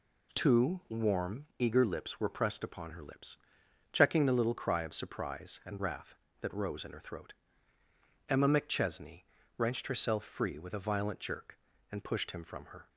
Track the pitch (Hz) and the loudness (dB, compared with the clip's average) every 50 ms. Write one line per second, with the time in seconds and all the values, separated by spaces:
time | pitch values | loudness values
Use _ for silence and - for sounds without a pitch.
0 | _ _ _ _ _ _ - - - 151 123 117 123 151 185 180 _ _ 110 113 | _ _ _ _ _ _ -4 2 6 6 8 8 6 4 0 -4 _ _ -2 2
1 | 113 107 98 90 90 90 104 135 147 _ _ _ 123 117 107 127 127 104 87 78 | 2 2 4 2 0 -2 -4 -6 -10 _ _ _ 0 4 6 4 4 4 2 -4
2 | - - - - 110 98 - - 117 104 - - - - - 98 82 80 78 85 | -4 -8 -4 -2 -2 -4 0 0 -2 -2 0 -4 -8 -10 -8 -10 -10 -10 -10 -10
3 | 76 71 73 _ - - - _ _ _ _ _ _ _ _ _ _ _ - - | -12 -12 -12 _ -10 -10 -10 _ _ _ _ _ _ _ _ _ _ _ 4 4
4 | 151 143 - 160 147 135 127 123 113 117 117 - - - 87 85 82 78 - - | 4 6 6 4 4 6 4 4 2 2 0 -2 0 0 0 0 0 -2 -4 -6
5 | - - - - 85 71 71 71 85 85 - - - 92 104 95 98 87 73 65 | -6 -6 -6 -6 -4 -4 -6 -8 -8 -10 -10 -10 -8 -10 -6 -4 -4 -4 -4 -6
6 | - - - _ _ _ _ _ - 98 - 101 104 90 73 - - 76 76 78 | -12 -18 -20 _ _ _ _ _ -8 -6 -4 -2 -2 -2 -4 -6 -8 -10 -12 -14
7 | - - - 78 78 - - _ _ _ _ _ _ _ _ _ _ _ _ _ | -10 -10 -10 -10 -10 -14 -20 _ _ _ _ _ _ _ _ _ _ _ _ _
8 | _ _ _ _ _ - 139 135 139 139 147 147 - - - - 113 90 82 - | _ _ _ _ _ 0 2 4 6 6 4 4 2 0 0 0 0 0 -2 -6
9 | 80 73 80 85 _ _ _ _ _ _ _ - 117 117 127 - - - 127 - | -10 -12 -14 -18 _ _ _ _ _ _ _ 0 0 0 0 -2 -4 -4 -4 -2
10 | - 120 110 104 - - - - 123 92 71 73 82 92 - 101 92 107 104 101 | 0 2 0 0 -2 -6 -4 -2 -2 -2 -2 -6 -6 -6 -6 -4 -2 0 0 2
11 | 101 104 98 - - - 87 80 - - - _ _ _ _ _ _ _ - 104 | 0 0 -2 -4 -4 -6 -6 -6 -8 -18 -20 _ _ _ _ _ _ _ -8 -8
12 | - - 113 104 - - - 87 82 - - 71 76 - - 90 - _ _ | -2 -2 -2 -2 -2 -4 -4 -8 -8 -8 -8 -10 -10 -10 -16 -18 -18 _ _